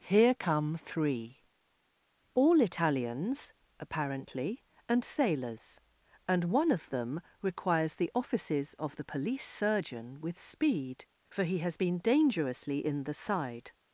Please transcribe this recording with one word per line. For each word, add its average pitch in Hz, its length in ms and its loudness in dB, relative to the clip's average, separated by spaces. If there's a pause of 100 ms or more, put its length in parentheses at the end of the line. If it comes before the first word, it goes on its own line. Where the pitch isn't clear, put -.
Here 226 300 6
come 151 440 0
three, 135 640 -4 (880)
all 311 260 6
Italians, 160 920 0 (260)
apparently, 139 840 -4 (240)
and 240 160 2
sailors, 131 800 -2 (440)
and 180 200 2
one 277 260 2
of - 180 -2
them 127 300 -2 (220)
requires 170 540 0
the 170 180 -2
offices 160 680 -2
of 147 160 -6
the - 100 -10
police 220 420 -4
surgeon 147 760 -4
with 170 180 -6
speed, 143 680 -2 (260)
for 196 100 -4
he 180 160 0
has 165 200 -2
been 180 240 0
dangerously 175 840 2
in 143 200 -2
the 147 100 -4
side. 131 560 -4 (220)